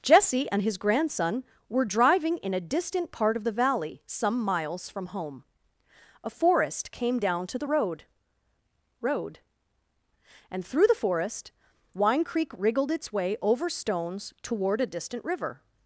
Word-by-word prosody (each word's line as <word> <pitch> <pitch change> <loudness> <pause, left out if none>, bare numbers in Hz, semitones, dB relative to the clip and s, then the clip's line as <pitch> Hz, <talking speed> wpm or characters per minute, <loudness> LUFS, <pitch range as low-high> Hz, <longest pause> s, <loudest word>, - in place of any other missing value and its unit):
Jesse 285 -4 +7
and 200 0 +1
his 215 -2 0
grandson 220 - +1 0.3
were 260 +4 +2
driving 310 - +4
in 195 -8 -4
a 185 - 0
distant 340 - -3
part 220 0 +1
of 225 - -5
the 235 - 0
valley 245 - 0
some 230 +3 -1
miles 180 -5 -2
from 195 -2 -7
home. 160 -8 -8 0.8
A - - -4
forest 350 +2 +2
came 245 0 -1
down 180 -4 0
to 250 - -4
the 290 - -5
road 215 - 0 1.0
road - - -3 1.1
and 185 -1 -6
through 340 - +5
the 470 - +7
forest 185 - -2 0.4
Wine 215 - +3
Creek 325 -2 -2
wriggled 235 +9 +1
its 320 -6 -3
way 200 0 -1
over 250 +12 +2
stones 190 - -4
toward 205 -1 -1
a 255 - +2
distant 200 +7 -7
river. 355 +2 -4
220 Hz, 150 wpm, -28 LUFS, 190-280 Hz, 1.1 s, Jesse